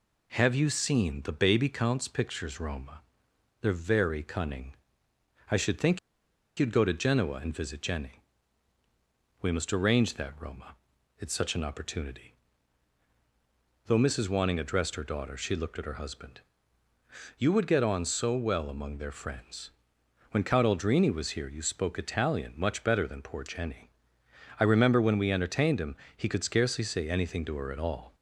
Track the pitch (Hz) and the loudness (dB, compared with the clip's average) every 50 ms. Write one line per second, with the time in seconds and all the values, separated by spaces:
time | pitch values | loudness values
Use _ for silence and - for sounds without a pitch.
0 | _ _ _ _ _ _ - - 120 127 123 135 151 147 - - - - 147 123 | _ _ _ _ _ _ 0 2 2 4 4 2 2 2 0 -2 0 2 2 2
1 | 98 80 71 71 71 - 76 - 101 95 104 117 135 139 - - 117 117 123 131 | 2 2 -2 -4 -6 -6 0 2 4 4 6 4 2 -2 0 0 0 0 0 -2
2 | - - _ - 117 - - - 92 78 71 - 80 76 71 67 65 69 73 76 | -4 -4 _ -4 -4 -4 -6 -8 -8 -8 -8 -6 -6 -6 -6 -8 -10 -12 -16 -20
3 | _ _ _ _ _ _ _ _ _ _ _ _ - 107 92 85 82 87 110 110 | _ _ _ _ _ _ _ _ _ _ _ _ 0 0 0 0 0 2 4 4
4 | 98 82 80 76 76 - - 95 85 73 69 67 65 65 - _ _ _ _ _ | 4 2 0 -4 -6 -6 -4 -4 -2 -2 -4 -6 -10 -14 -16 _ _ _ _ _
5 | _ _ _ _ _ _ _ _ _ - 107 101 - - 95 - - 160 180 180 | _ _ _ _ _ _ _ _ _ 0 0 2 2 0 0 2 2 2 2 2
6 | _ _ _ _ _ _ _ _ _ _ _ - 151 117 101 120 107 92 85 80 | _ _ _ _ _ _ _ _ _ _ _ 0 0 4 4 4 4 4 2 0
7 | - 131 139 131 95 73 67 67 78 82 78 - 82 73 76 73 - - 90 80 | 2 2 2 2 2 0 -2 -4 -6 -6 -4 -4 -6 -6 -6 -8 -6 -4 -4 -4
8 | 71 67 - _ _ _ _ _ _ _ _ _ _ _ _ _ _ _ _ _ | -4 -8 -14 _ _ _ _ _ _ _ _ _ _ _ _ _ _ _ _ _
9 | _ _ _ _ _ _ _ _ - 92 85 80 - - 104 92 92 104 117 123 | _ _ _ _ _ _ _ _ -2 0 0 0 -2 -2 -2 2 4 4 6 4
10 | 117 95 - - 71 69 73 76 76 73 67 67 - - - _ _ _ _ _ | 4 2 0 -6 -8 -8 -8 -12 -12 -12 -12 -14 -16 -18 -20 _ _ _ _ _
11 | _ _ _ _ - - - - 90 - - 85 78 73 76 - 82 - - 87 | _ _ _ _ -10 -8 -4 -4 -4 -2 -2 -4 -4 -4 -6 -8 -12 -8 -6 -6
12 | 76 67 65 - - - _ _ _ _ _ _ _ _ _ _ _ _ _ _ | -6 -6 -10 -14 -18 -20 _ _ _ _ _ _ _ _ _ _ _ _ _ _
13 | _ _ _ _ _ _ _ _ _ _ _ _ _ _ _ _ _ - 117 113 | _ _ _ _ _ _ _ _ _ _ _ _ _ _ _ _ _ 2 4 4
14 | 127 139 - - 113 92 98 98 95 92 90 82 73 76 - 95 82 - - - | 4 4 2 0 -2 0 2 2 2 2 2 0 -2 0 0 0 0 0 -4 -8
15 | 76 - 78 73 67 67 71 69 - - 101 82 80 - - - 76 76 71 - | -6 -6 -6 -6 -6 -8 -8 -10 -4 -4 -2 -2 -2 -6 -6 -10 -10 -8 -8 -8
16 | 76 71 - _ - - - - _ _ _ _ _ _ _ _ _ _ _ _ | -10 -10 -10 _ -16 -18 -18 -20 _ _ _ _ _ _ _ _ _ _ _ _
17 | _ _ - - - - - _ 120 151 185 220 190 - 170 143 120 110 98 90 | _ _ -20 -18 -18 -18 -4 _ 2 4 4 4 4 4 4 4 4 4 2 2
18 | 87 - - - - 117 120 127 117 110 98 85 76 71 69 71 71 73 73 71 | 0 -2 -2 -2 0 0 0 0 2 2 0 0 0 -4 -6 -6 -6 -8 -6 -6
19 | 73 71 - - - - 71 - - _ - - - - _ _ _ _ _ _ | -8 -8 -10 -8 -10 -10 -10 -10 -14 _ -14 -14 -14 -16 _ _ _ _ _ _
20 | _ _ _ _ _ _ - 110 95 - 131 127 120 110 101 80 90 104 123 170 | _ _ _ _ _ _ -2 -2 2 4 4 4 6 4 4 2 2 2 4 4
21 | 196 147 90 78 73 - - 82 71 67 69 78 78 - - - 98 87 - - | 4 4 2 0 -4 -4 -6 -6 -8 -6 -8 -6 -6 -6 -2 -2 -2 -2 -2 -4
22 | 73 - - - 120 156 151 92 65 60 60 - 90 104 - - _ 110 117 107 | -8 -4 -2 0 0 0 0 -2 -4 -8 -6 -2 -2 -2 -2 0 _ 0 2 2
23 | 85 - 78 69 - - - 76 67 - - - 87 78 - - - _ _ _ | 0 -4 -6 -12 -12 -10 -10 -10 -10 -10 -8 -6 -6 -6 -8 -12 -20 _ _ _
24 | _ _ _ _ _ _ _ - - - - - 110 107 110 110 120 127 123 123 | _ _ _ _ _ _ _ -20 -20 -20 0 2 4 6 6 6 6 6 6 6
25 | 110 110 107 101 101 98 98 92 90 87 - - 143 165 151 98 80 73 71 - | 6 4 4 4 4 2 2 2 0 0 2 2 2 2 2 0 -2 -6 -6 -12
26 | - - - - - 107 - 98 - - - 113 120 123 - - 113 104 - 92 | -18 -20 -8 -6 -4 -2 -2 -2 -4 2 2 2 2 2 0 -4 -6 -4 -4 -4
27 | 78 78 87 92 90 80 - 85 78 80 76 71 69 67 69 71 80 82 73 69 | -2 0 0 0 0 0 -2 -4 -4 -4 -6 -6 -6 -6 -6 -4 -2 -4 -4 -4
28 | - - _ _ | -10 -18 _ _